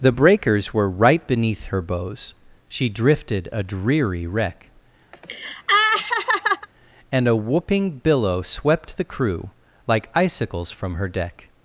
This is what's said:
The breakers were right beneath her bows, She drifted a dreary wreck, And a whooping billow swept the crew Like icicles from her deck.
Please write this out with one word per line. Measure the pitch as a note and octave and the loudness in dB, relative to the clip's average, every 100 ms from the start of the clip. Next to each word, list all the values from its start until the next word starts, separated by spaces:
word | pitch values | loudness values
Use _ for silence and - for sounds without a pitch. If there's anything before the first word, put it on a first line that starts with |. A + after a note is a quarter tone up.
The | B2+ | 4
breakers | A#2+ D3+ G#3 - G#2 - | 6 4 6 4 0 0
were | A2 G2+ | 0 0
right | F#2 A2+ E3 - | 4 4 4 0
beneath | A#2+ A2+ G#2 | 0 0 -2
her | - G2 | -4 -4
bows, | F2 F2 F#2 G#2+ - - - - _ | -2 -6 -6 -10 -14 -16 -20 -20 _
She | - B2 | -4 -4
drifted | G2+ A#2+ D3 - G2+ F2 | 2 2 2 0 -4 -4
a | A2+ | -6
dreary | F#2+ G2 G2+ D3+ A2+ F2 E2+ | -4 -2 0 2 0 -2 -4
wreck, | G#2 F#2+ - - - _ _ _ - - - - - - G4+ G#4+ A4 - A#4 - G4+ G#4 G4 - _ _ _ _ | -2 -4 -6 -20 -20 _ _ _ -20 -18 -14 -14 -10 0 2 4 0 -2 -4 -2 -2 0 -4 -6 _ _ _ _
And | C3 A#2+ | 0 2
a | A2+ | 2
whooping | G#2+ D#3 - G3 G3 C#3 | 2 -2 0 -2 -2 0
billow | D#3 C#3+ G2+ F2+ | 2 2 2 0
swept | F#2 - C#3+ D#3+ - - | -4 -2 0 0 -2 -8
the | |
crew | F3 - A#2+ F2 F#2+ _ _ _ - | -8 -2 -2 -2 -8 _ _ _ 0
Like | A2 - | 0 0
icicles | E3 F3+ - - E2+ E2+ | 0 0 -2 -6 -6 -8
from | - F#2+ | -8 -6
her | E2+ F#2+ | -4 -4
deck. | F#2 E2+ - - _ | -4 -6 -10 -20 _